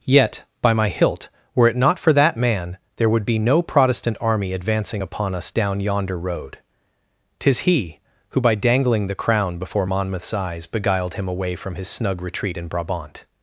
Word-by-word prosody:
'Yet, 135 +1 +4 0.2
by 120 -2 +5
my 110 -1 +1
hilt, - - 0 0.3
were 120 -1 +6
it 120 - +1
not 135 +7 +3
for 160 - +4
that 145 +1 +4
man 100 -7 -1 0.2
there 115 -1 +2
would 110 -1 +1
be 115 0 0
no 130 +10 +3
Protestant 130 -8 +2
army 105 -5 -1
advancing 105 +2 -1
upon 95 +1 -4
us 90 - -1
down 100 -3 -1
yonder 100 -3 -2
road. 90 0 -7 0.8
'Tis 135 -3 +4
he 110 - 0 0.3
who 130 - 0
by 120 -3 +4
dangling 120 -1 +2
the 100 - -4
crown 100 -5 0
before 95 +2 -3
Monmouth's 95 +1 -2
eyes 85 -4 -3
beguiled 95 -2 -2
him 95 -2 -5
away 90 0 -3
from 90 -1 -8
his 95 +1 +1
snug 95 -6 +1
retreat 90 0 -4
in 85 0 -8
Brabant. 85 -2 -6
100 Hz, 185 wpm, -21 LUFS, 90-115 Hz, 0.8 s, were